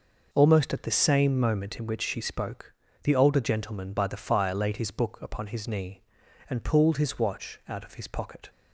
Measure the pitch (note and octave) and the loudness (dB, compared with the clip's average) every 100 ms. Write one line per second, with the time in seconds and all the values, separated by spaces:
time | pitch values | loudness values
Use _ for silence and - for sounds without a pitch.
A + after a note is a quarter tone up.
0 | _ _ _ - D3+ D#3+ - C#3 - - | _ _ _ 4 8 6 4 -4 -2 0
1 | - C#3+ C#3+ C3 A#2+ G#2 G2+ - A2+ A2 | 2 4 4 2 2 0 -4 -6 -6 -4
2 | - - - - G#2 A#2 - _ _ _ | -4 -4 -6 -6 -6 -8 -18 _ _ _
3 | - C3 C#3+ C#3 A#2+ A2 - G#2 F#2+ G2+ | 0 6 6 4 0 -2 -2 -6 -4 -2
4 | G2 G2 - A2+ F#2+ G2 G#2 G#2 A2 - | -2 -4 0 2 2 0 -2 -2 -6 -2
5 | A2+ - A#2+ - G#2 A2 G#2 G#2 F#2 G2 | -4 -4 -8 -8 -6 -8 -4 -6 -6 -12
6 | _ _ _ - - B2 - D3+ D#3 D3 | _ _ _ -20 -8 -6 2 4 4 2
7 | D3 - A2 F#2 - - - G#2 - - | -2 0 -2 -2 -14 -16 -10 -10 -10 -14
8 | - - - - - _ _ | -8 -8 -8 -12 -20 _ _